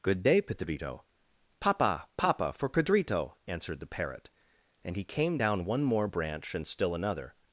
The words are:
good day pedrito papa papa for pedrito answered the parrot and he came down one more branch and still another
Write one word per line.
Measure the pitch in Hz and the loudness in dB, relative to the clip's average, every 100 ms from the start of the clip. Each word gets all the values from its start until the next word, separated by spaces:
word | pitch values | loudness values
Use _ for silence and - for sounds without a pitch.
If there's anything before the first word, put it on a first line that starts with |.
good | 95 95 | 2 4
day | 110 190 | 6 4
pedrito | - 107 85 76 71 64 _ _ _ _ _ _ | 2 -6 -4 -4 -6 -10 _ _ _ _ _ _
papa | 202 196 113 76 - - | 0 2 2 2 -6 0
papa | 180 - 80 | 0 2 -2
for | - 135 | -2 0
pedrito | 165 156 202 170 90 67 - - | 2 4 2 2 -2 -2 -8 -8
answered | 87 - 73 | -6 -6 -8
the | 78 | -8
parrot | - 78 62 - _ _ _ _ _ | -6 -6 -6 -16 _ _ _ _ _
and | 90 | -6
he | 92 | -6
came | 92 - 165 160 | -4 -2 0 2
down | 107 101 | 2 2
one | 87 123 | 0 0
more | 143 110 | 2 2
branch | 104 87 78 78 - 87 | 2 0 -2 -4 -6 -6
and | 78 | -6
still | - 92 85 | -2 0 0
another | 101 80 64 _ _ | -2 -2 -8 _ _